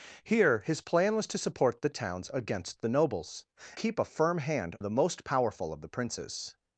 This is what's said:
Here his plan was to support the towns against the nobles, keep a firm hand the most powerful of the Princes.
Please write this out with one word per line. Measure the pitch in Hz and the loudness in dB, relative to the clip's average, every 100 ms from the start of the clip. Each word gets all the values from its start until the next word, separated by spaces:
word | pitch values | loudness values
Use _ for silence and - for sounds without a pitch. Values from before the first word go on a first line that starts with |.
| - - | -20 -20
Here | - 226 175 113 | 0 4 6 4
his | - 156 | 0 -4
plan | - 170 196 | 2 2 4
was | 220 - | 0 -2
to | 202 | -4
support | - - 131 - | -4 2 2 2
the | 143 | -4
towns | - 104 90 90 | -2 -6 -6 -4
against | 135 113 101 - - | -6 -4 -6 -6 -4
the | 113 | 0
nobles, | 135 156 95 - - _ _ - - | 2 2 0 -8 -16 _ _ -18 -4
keep | 226 220 | -2 0
a | |
firm | 107 - 226 175 | -2 2 2 2
hand | 135 147 85 - | 0 -2 -2 -6
the | 101 | -2
most | 110 170 - | 2 2 0
powerful | - 135 117 - 82 | -2 0 0 -2 -6
of | 78 | -6
the | 80 | -8
Princes. | - 120 - - - - _ _ | -6 -6 -6 -10 -10 -12 _ _